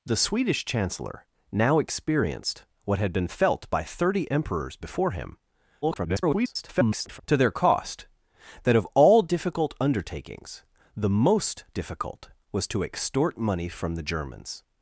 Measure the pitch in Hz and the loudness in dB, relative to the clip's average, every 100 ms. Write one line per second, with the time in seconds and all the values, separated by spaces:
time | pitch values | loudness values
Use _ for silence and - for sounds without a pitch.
0 | - 110 - 220 254 - - 120 95 - | 0 0 2 0 0 -2 -2 -2 -2 -4
1 | 57 - _ _ _ 101 117 156 - - | -10 -10 _ _ _ 2 4 4 2 -6
2 | - 156 92 57 - - - _ - 98 | 0 2 2 -2 -8 -10 -20 _ -2 0
3 | 104 87 90 - 190 101 - 80 78 - | 2 0 -2 2 2 2 -2 -4 -4 -2
4 | 175 202 151 147 151 80 65 - 82 - | 0 0 0 -2 0 -4 -4 -8 -8 -2
5 | 180 90 50 - _ _ _ _ 156 - | -2 -2 -8 -12 _ _ _ _ -4 -2
6 | 85 95 170 185 247 - - - 113 104 | -2 0 2 2 0 -4 -4 0 2 0
7 | - - - 143 123 - 180 - - - | -8 -14 -2 2 2 4 2 2 -2 -14
8 | - _ _ _ - - - 113 90 - | -18 _ _ _ -20 -4 4 4 4 6
9 | 156 226 170 175 180 165 156 - 139 117 | 8 8 4 -2 -2 -2 -4 0 0 0
10 | - - - - - - _ _ _ - | -2 -10 -10 -16 -16 -20 _ _ _ -2
11 | 104 101 143 214 - - - - 85 - | 2 4 4 2 0 -8 -10 -8 -8 -8
12 | - - - - _ 101 - 101 87 - | -8 -10 -20 -20 _ -4 -2 -4 -4 -6
13 | - 135 165 - 110 90 85 - 85 82 | -4 0 -2 0 -2 0 -4 -4 -4 -4
14 | 76 82 69 55 53 - _ _ | -4 -6 -6 -10 -14 -16 _ _